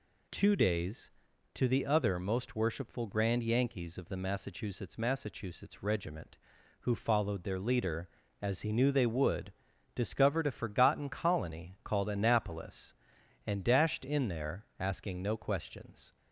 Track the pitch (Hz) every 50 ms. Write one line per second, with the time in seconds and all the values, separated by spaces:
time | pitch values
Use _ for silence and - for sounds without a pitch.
0 | _ _ _ _ _ _ - - - 208 208 156 117 92 87 85 87 92 117 -
1 | - - _ - _ _ _ _ _ _ _ - 135 120 127 139 - 120 147 160
2 | 139 107 90 90 90 98 113 123 - - - 110 110 113 - - 123 - - 127
3 | 117 104 98 107 110 113 120 123 117 113 113 120 127 120 - 92 85 85 - -
4 | 87 - 95 92 92 95 98 98 - 104 - - 113 104 95 - 104 - - -
5 | 113 120 135 - - 107 - - - 92 85 - - - - - - 101 107 104
6 | - - 76 78 - - - _ _ _ - _ _ _ _ _ - 127 120 -
7 | - - 110 107 101 101 101 95 87 98 95 92 95 117 127 123 101 90 80 80
8 | 85 - _ _ _ _ _ _ 104 101 98 - - 107 107 117 131 143 131 135
9 | 123 117 113 127 135 110 82 82 85 - - _ _ _ _ _ _ _ _ -
10 | 120 - - - 135 143 147 160 151 139 - - - 107 104 - 127 135 - -
11 | 147 139 - - - 170 180 160 98 82 78 82 87 90 92 _ _ - 107 101
12 | 98 104 104 101 104 113 120 120 - - 82 82 82 - - - - - - _
13 | _ _ _ _ _ _ _ _ _ - 104 101 87 117 120 139 160 156 - -
14 | - - 147 147 135 101 85 78 76 76 85 101 - _ _ - 92 98 92 -
15 | - 101 90 90 92 101 110 - - - 101 90 - - - - - - - -
16 | - - _ _ _ _